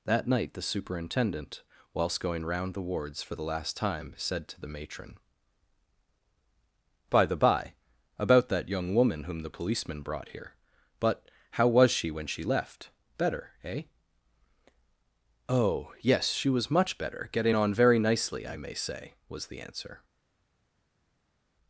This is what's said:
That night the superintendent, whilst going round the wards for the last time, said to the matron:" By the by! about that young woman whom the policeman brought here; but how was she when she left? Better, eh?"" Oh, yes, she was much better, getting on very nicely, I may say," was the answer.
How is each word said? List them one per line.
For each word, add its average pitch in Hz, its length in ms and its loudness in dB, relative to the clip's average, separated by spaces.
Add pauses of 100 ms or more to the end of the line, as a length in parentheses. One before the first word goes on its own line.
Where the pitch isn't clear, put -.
That 110 220 0
night 110 260 0
the 92 80 -6
superintendent, 87 1000 -4 (300)
whilst 82 260 -2
going 85 260 -2
round 90 280 -2
the 98 80 -6
wards 80 400 -4
for - 140 -8
the 78 80 -6
last 80 340 -4
time, 78 400 -4
said 87 320 -6
to - 120 -16
the 73 60 -10
matron:" 73 500 -12 (1900)
By 110 160 6
the 78 100 0
by! 107 380 2 (440)
about 120 320 6
that 87 200 -2
young 92 260 -2
woman 104 300 4
whom 82 160 -6
the 78 80 -8
policeman 85 520 -4
brought 73 280 -6
here; - 260 -14 (440)
but - 300 0 (220)
how 120 160 4
was 123 240 8
she - 200 -2
when 78 160 -6
she - 160 -6
left? - 480 -4 (280)
Better, - 340 -2 (120)
eh?"" 117 200 -6 (1600)
Oh, 101 520 2
yes, - 300 2
she - 200 -2
was 123 200 0
much 180 280 2
better, - 340 -8
getting 113 240 4
on 107 200 2
very 120 240 6
nicely, 110 480 0
I 80 100 -10
may 71 180 -10
say," - 400 -10 (140)
was - 180 -10
the - 140 -12
answer. - 420 -14 (1700)